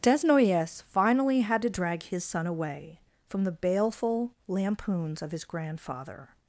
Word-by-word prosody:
Desnoyers 245 - +5
finally 255 +7 +3
had 225 -1 +2
to 240 - +1
drag 170 -5 -2
his 175 +1 -5
son 170 -1 -3
away 160 -1 -6 0.3
from 195 -1 -2
the 185 - 0
baleful 220 +7 0 0.2
lampoons 190 -4 -2
of 155 +1 -8
his 165 -1 -6
grandfather. 155 -5 -9
185 Hz, 140 wpm, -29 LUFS, 165-230 Hz, 0.3 s, Desnoyers